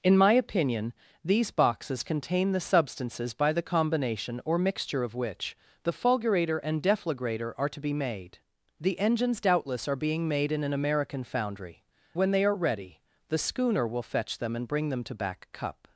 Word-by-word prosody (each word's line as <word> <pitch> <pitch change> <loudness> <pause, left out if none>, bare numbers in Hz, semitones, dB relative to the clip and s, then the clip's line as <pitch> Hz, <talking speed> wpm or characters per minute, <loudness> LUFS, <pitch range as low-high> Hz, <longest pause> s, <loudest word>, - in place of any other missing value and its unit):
In 190 +1 +8
my 195 +2 +8
opinion, 130 - +1 0.3
these 205 +6 +2
boxes 125 +1 +2
contain 180 +5 0
the 185 - +2
substances 125 - +1
by 150 +1 +3
the 170 - +1
combination 140 - 0
or 165 +2 +2
mixture 180 -7 0
of 120 -2 -4
which, 120 -5 -4 0.3
the 170 - 0
fulgurator 220 -10 +2
and 155 0 -1
deflagrator 125 - 0
are 140 +1 0
to 145 - -11
be 145 0 -2
made. 115 -11 -5 0.4
The 185 +3 0
engines, 235 +2 +2
doubtless, 160 - +1
are 140 -1 0
being 155 +3 -1
made 145 -1 +1
in 150 -1 0
an 145 0 -1
American 145 -1 0
foundry, 100 -8 -6 0.3
when 190 +3 +2
they 195 0 +3
are 205 0 +4
ready, 100 - -3 0.3
the 160 0 +1
schooner 230 - +1
will 120 +1 -4
fetch 110 - -3
them 115 -1 -3
and 120 0 -4
bring 150 0 -1
them 125 -3 -3
to 115 - -9
Back 95 -3 -6
Cup. - - -8
150 Hz, 180 wpm, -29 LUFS, 120-180 Hz, 0.4 s, In